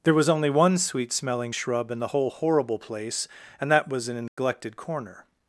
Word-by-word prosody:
There 160 -1 +6
was 155 +1 +5
only 155 -3 +4
one 175 +6 +6
sweet 125 -9 0
smelling 120 -3 -2
shrub 120 0 -2
in 120 - -5
the 120 - -3
whole 135 -1 0
horrible 135 -5 +1
place, 110 +1 -5 0.3
and 140 +2 -3
that 150 0 +6
was 125 -4 -4
in 120 - -5
a 115 - -7
neglected 120 -2 -4
corner. 150 -4 -9
130 Hz, 210 wpm, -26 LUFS, 120-150 Hz, 0.3 s, There